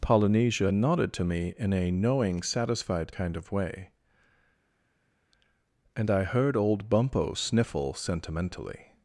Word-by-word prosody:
Polynesia 110 -2 +4
nodded 125 - +2
to - - -3
me 85 0 -2
in 100 -4 -1
a 90 -2 0
knowing, 100 -2 +1
satisfied 115 -7 -2
kind 90 -3 -5
of 80 - -11
way. 95 -1 -5 2.0
And 110 -1 0
I 95 -1 +3
heard 125 +6 +1
old 105 0 +1
Bumpo 115 +6 +2
sniffle 70 - 0
sentimentally. 85 +1 -6
100 Hz, 120 wpm, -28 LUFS, 90-115 Hz, 2.0 s, Polynesia